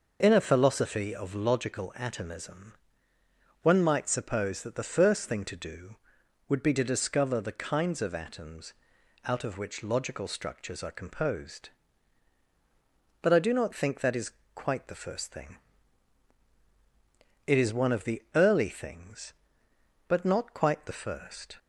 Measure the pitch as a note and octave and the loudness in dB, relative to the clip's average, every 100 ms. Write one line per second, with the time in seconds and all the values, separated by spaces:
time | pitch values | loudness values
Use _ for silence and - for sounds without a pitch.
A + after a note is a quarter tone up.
0 | _ _ G3+ A3 - C3 C3 - - G#2+ | _ _ 8 8 6 6 6 4 -2 -2
1 | G#2 A2 F#2+ G2+ G#2+ B2 A2+ - F#2 - | -4 -6 -6 -2 2 2 0 -6 -10 -6
2 | B2 - E2+ E2+ - F2+ G#2 - _ _ | -8 -6 -8 -8 -12 -16 -20 -20 _ _
3 | _ _ _ _ _ _ D#3+ F#3+ E3+ C#3+ | _ _ _ _ _ _ 4 6 4 2
4 | - - - A#2 G2 F#2 A#2 - - - | 0 -4 -2 -2 0 -4 -8 -8 -4 4
5 | G3 G3+ - A2 F#2+ F2+ E2 E2 F#2 A2 | 4 4 -2 -4 -4 -10 -10 -12 -16 -20
6 | _ _ _ _ _ C#3 D#3 C3+ A#2+ B2+ | _ _ _ _ _ 0 2 2 0 -2
7 | - D3 C#3 A#2 G#2 - - D3+ F3 D#3 | 0 0 2 0 -2 -8 -2 0 0 -2
8 | G2+ E2+ D#2+ - D#2+ E2 - _ _ _ | -4 -4 -8 -12 -14 -14 -16 _ _ _
9 | _ _ - B2 A#2+ F#2+ G2+ - G#2 B2 | _ _ -6 -4 -4 -6 -8 -8 -2 -2
10 | C3 - F#2+ - D2 - - F2 E2 - | -2 -8 -8 -6 -8 -8 -12 -10 -10 -10
11 | F2+ - D#3 F#2 C#2+ - - _ _ _ | -12 -4 -2 -2 -8 -18 -20 _ _ _
12 | _ _ _ _ _ _ _ _ _ _ | _ _ _ _ _ _ _ _ _ _
13 | _ _ E3+ E3+ F#3+ B3 A3 - C#3+ C3+ | _ _ 4 6 6 0 0 0 -2 0
14 | C3 A#2+ G#2+ _ _ - - C3 - - | -2 -2 -6 _ _ -6 -4 -4 -6 -12
15 | - F2 - D#2 C#2+ F#2 _ _ _ _ | -10 -8 -10 -10 -14 -18 _ _ _ _
16 | _ _ _ _ _ _ _ _ _ _ | _ _ _ _ _ _ _ _ _ _
17 | _ _ _ _ - C3+ A#2 A#2 C3 A2+ | _ _ _ _ 2 4 4 2 0 0
18 | - A2+ _ D#3 G3 F#3+ G2+ - - E2+ | -2 -6 _ 4 6 6 0 -4 -12 -12
19 | F2+ A2 - _ _ _ _ _ _ _ | -18 -16 -16 _ _ _ _ _ _ _
20 | _ F3 F#3 G3 - - D3+ D3+ - - | _ 0 2 0 -2 0 2 2 -6 -10
21 | - D2 - - - - | -8 -8 -10 -16 -16 -18